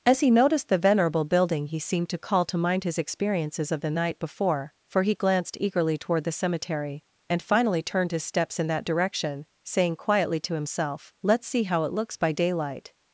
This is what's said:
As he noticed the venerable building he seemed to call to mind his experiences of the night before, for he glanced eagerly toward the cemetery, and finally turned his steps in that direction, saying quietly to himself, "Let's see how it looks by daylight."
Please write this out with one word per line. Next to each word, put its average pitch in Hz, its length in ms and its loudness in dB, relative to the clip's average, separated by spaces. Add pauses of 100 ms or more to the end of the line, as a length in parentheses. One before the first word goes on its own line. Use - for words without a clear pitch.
As 254 180 4
he 269 100 4
noticed 277 380 4
the 185 100 4
venerable 165 460 4
building 165 420 0
he 160 100 -6
seemed 170 320 -2
to 170 80 -4
call 180 280 0
to 175 120 -4
mind 180 280 0
his 170 120 -2
experiences 165 720 -2
of 151 100 -2
the 151 100 -2
night 170 260 -2
before, 151 560 -2 (140)
for 190 160 0
he 208 100 2
glanced 190 480 0
eagerly 170 340 0
toward 160 280 -2
the 165 80 -2
cemetery, 156 720 -4 (260)
and 175 100 0
finally 208 440 2
turned 180 280 0
his 165 120 -2
steps - 360 -2
in 160 60 0
that 160 200 -2
direction, 160 600 -2 (180)
saying 175 340 0
quietly 185 420 0
to 165 160 -4
himself, 151 680 -4
"Let's 214 260 2
see 240 160 0
how 175 200 0
it 135 80 -2
looks 220 240 -4
by 160 160 0
daylight." 156 600 -2 (200)